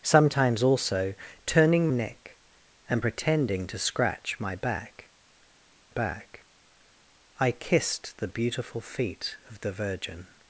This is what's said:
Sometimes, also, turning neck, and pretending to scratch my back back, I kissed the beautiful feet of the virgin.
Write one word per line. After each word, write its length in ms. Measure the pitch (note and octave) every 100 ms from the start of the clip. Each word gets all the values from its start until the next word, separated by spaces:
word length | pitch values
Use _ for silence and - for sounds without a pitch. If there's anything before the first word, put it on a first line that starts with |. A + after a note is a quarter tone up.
Sometimes, 600 | - D3+ D3+ C#3 C3 A2
also, 500 | B2+ C3 - F#2+ F#2+ G2 - -
turning 420 | - E3 D#3+ E3+ E3
neck, 480 | B2 G#2+ - - - _ _ _ _ -
and 140 | A#2
pretending 640 | A2+ - - D#3 B2 F#2+ F#2
to 120 | F#2+
scratch 600 | - - A#2 - - -
my 160 | G2+
back 540 | F#2 B2 F#2+ - - - _ _ _ _ _ _ _ _
back, 580 | - G#2+ F#2 - - _ _ _ _ _ _ _ _ _ -
I 120 | B2+
kissed 680 | - - F3 - - - -
the 100 | G2+
beautiful 540 | - A#2+ A#2+ - A#2
feet 560 | - - A2+ - - - -
of 120 | A2
the 100 | G#2
virgin. 560 | F#2+ G2+ F#2 - E2+ F#2 -